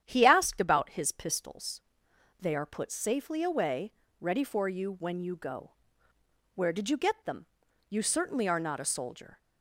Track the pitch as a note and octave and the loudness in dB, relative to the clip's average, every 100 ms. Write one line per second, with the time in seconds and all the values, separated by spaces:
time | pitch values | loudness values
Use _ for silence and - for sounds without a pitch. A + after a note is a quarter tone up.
0 | - B3+ B3+ F4 F4+ - F3 D3 - - | -2 6 8 8 4 -2 2 2 2 -4
1 | D3 - E3 - - - - - _ _ | -4 -4 -6 -6 -6 -12 -12 -12 _ _
2 | _ _ _ _ F3+ D3 D3 - - - | _ _ _ _ -2 -2 -4 -6 -6 -4
3 | G#3+ C4+ - D#4 F4 D#4 D#3+ C3 G#3 _ | -2 -2 -2 -2 0 0 0 -2 -6 _
4 | _ _ E3+ G3+ C#4+ G#3+ F#3+ F#3 G3 F#3 | _ _ -2 0 0 -2 -2 -2 -6 -4
5 | E3+ F3+ F3 F3 C#3 C3 - _ _ _ | -4 -4 -4 -6 -8 -8 -12 _ _ _
6 | _ _ _ _ _ - F3 E3+ G#3 D4 | _ _ _ _ _ -2 0 0 -2 2
7 | F#4+ A4 - - - _ _ _ _ G#3 | 2 0 -6 -8 -12 _ _ _ _ -2
8 | G#3 D4+ F4+ C4+ G3 E3+ D#3+ C#3 C#3+ - | 0 0 0 0 0 0 0 -2 -2 -4
9 | B2 - - - _ _ | -6 -10 -18 -20 _ _